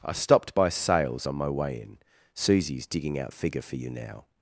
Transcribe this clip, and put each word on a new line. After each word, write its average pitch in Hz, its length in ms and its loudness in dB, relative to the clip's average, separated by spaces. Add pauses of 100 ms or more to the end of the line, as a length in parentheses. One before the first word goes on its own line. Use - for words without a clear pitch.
I 80 100 -4
stopped - 420 4
by 92 140 6
Sales 71 580 0
on 69 100 -4
my 71 140 -2
way 69 300 -4
in 52 180 -18 (360)
Susie's 76 520 0
digging 73 320 -4
out 65 160 -8
figure 71 300 -4
for - 140 -12
you 62 140 -8
now." 55 380 -12 (140)